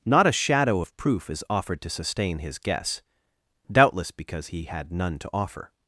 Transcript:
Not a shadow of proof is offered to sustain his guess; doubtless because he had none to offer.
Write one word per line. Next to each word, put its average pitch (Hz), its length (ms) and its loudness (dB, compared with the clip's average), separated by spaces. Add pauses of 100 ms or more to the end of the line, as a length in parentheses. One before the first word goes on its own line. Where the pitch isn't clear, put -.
Not 156 200 6
a 170 60 6
shadow 131 500 2
of - 160 -6
proof 113 340 -2
is 78 200 -6
offered 95 320 -4
to 85 80 -10
sustain 92 500 -4
his 78 180 -8
guess; - 440 -6 (680)
doubtless 104 400 4
because 80 360 -10
he 82 160 -8
had 80 300 -10
none 85 260 -2
to - 140 -12
offer. - 400 -6 (140)